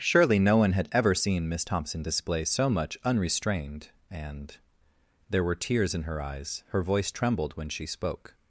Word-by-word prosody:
Surely 170 -12 +6
no 100 +3 +6
one 105 -4 +5
had 95 -1 -1
ever 115 -5 +4
seen 90 -3 0
Miss 85 0 -2
Thompson 80 -2 -4
display 80 +1 -2
so 130 +11 +2
much 80 -9 -2
unrestrained 85 - -1 0.2
and. 75 -2 -12 0.7
There 95 -1 +1
were 90 0 0
tears 100 +2 0
in 85 -3 -4
her 80 -1 -6
eyes, 70 -1 -7
her 95 - 0
voice 95 +2 0
trembled 120 - -2
when 80 -1 -8
she 75 - -6
spoke. - - -6
90 Hz, 175 wpm, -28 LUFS, 80-105 Hz, 0.7 s, Surely